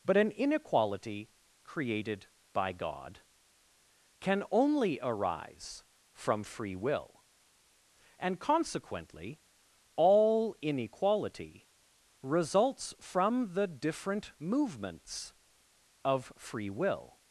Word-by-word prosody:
But 190 +2 +5
an 210 +1 +6
inequality 110 - 0 0.3
created 105 -3 -4 0.3
by 95 -1 0
God 90 - -8 1.0
can 195 +1 +1
only 255 -1 +4
arise 115 -5 -4 0.3
from 105 - -1
free 100 -2 -8
will, - - -3 1.0
and 180 -1 -2
consequently 315 +2 -2 0.6
all 215 +2 +7
inequality 150 - -1 0.5
results 175 - +2
from 210 +2 +1
the 200 +1 +2
different 165 - -4
movements 155 - -3 0.7
of 135 -1 +1
free 105 -5 -7
will. 100 - -2
180 Hz, 85 wpm, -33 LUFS, -, 1.0 s, all